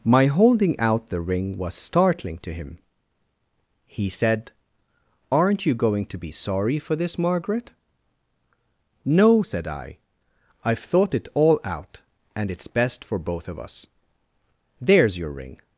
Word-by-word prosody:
My 130 +3 +6
holding 200 - +4
out 115 0 +1
the 90 -5 -4
ring 95 +2 -3
was 90 -1 -6
startling 160 - +1
to 90 -4 -10
him, 80 -5 -12 1.1
he 100 -2 -5
said, 110 +3 0 0.8
'Aren't 195 +4 +2
you 150 -6 +2
going 105 -3 0
to - - -10
be 85 -3 -11
sorry 100 - -1
for 155 +1 -3
this, 175 +2 -4
Margaret?' 180 +6 -2 1.3
'No,' 210 +9 +6
said 85 - -4
I, 70 -3 -10 0.7
'I've 115 -1 0
thought 190 +2 +1
it - - -4
all 155 +1 +5
out, 85 -6 -9 0.3
and 105 -3 -4
it's 90 - -8
best 120 +1 -1
for 105 - -5
both 85 0 -7
of - - -10
us. - - -6 0.9
There's 125 - +5
your 80 -4 -7
ring.' 65 -1 -14
115 Hz, 145 wpm, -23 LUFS, -, 1.3 s, My